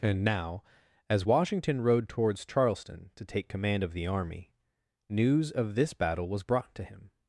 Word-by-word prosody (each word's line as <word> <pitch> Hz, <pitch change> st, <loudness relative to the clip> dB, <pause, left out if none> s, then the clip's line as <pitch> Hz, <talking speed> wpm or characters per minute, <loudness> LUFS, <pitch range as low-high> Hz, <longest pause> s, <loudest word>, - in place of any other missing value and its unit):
And 100 Hz, -4 st, +1 dB
now 95 Hz, -4 st, -1 dB, 0.5 s
as 100 Hz, -3 st, +2 dB
Washington 160 Hz, -, +2 dB
rode 120 Hz, -1 st, +4 dB
towards 110 Hz, -4 st, -1 dB
Charleston 100 Hz, -8 st, 0 dB
to -, -, -13 dB
take 100 Hz, 0 st, -5 dB
command 100 Hz, 0 st, -1 dB
of 85 Hz, -3 st, -4 dB
the 85 Hz, -1 st, -5 dB
army, 90 Hz, -2 st, -5 dB, 0.6 s
news 135 Hz, +9 st, +3 dB
of 115 Hz, -7 st, -2 dB
this 150 Hz, +5 st, +2 dB
battle 85 Hz, -, -2 dB
was 100 Hz, 0 st, -4 dB
brought 125 Hz, +5 st, -1 dB
to -, -, -9 dB
him. 95 Hz, +1 st, -15 dB
105 Hz, 175 wpm, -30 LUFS, 95-120 Hz, 0.6 s, rode